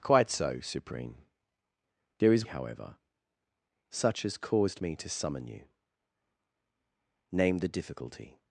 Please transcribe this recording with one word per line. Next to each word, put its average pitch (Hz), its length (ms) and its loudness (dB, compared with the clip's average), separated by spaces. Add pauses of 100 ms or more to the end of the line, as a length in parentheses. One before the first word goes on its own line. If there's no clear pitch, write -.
"Quite 127 300 6
so, 65 300 -2
Supreme. 62 560 -8 (1000)
There 110 160 8
is 113 120 4
however, 58 540 -10 (920)
such - 340 0
as 104 140 -4
caused 101 460 0
me 85 160 -4
to - 120 -12
summon 69 380 -6
you." 55 200 -14 (1600)
"Name 92 280 2
the 90 100 -2
difficulty." - 680 -10 (120)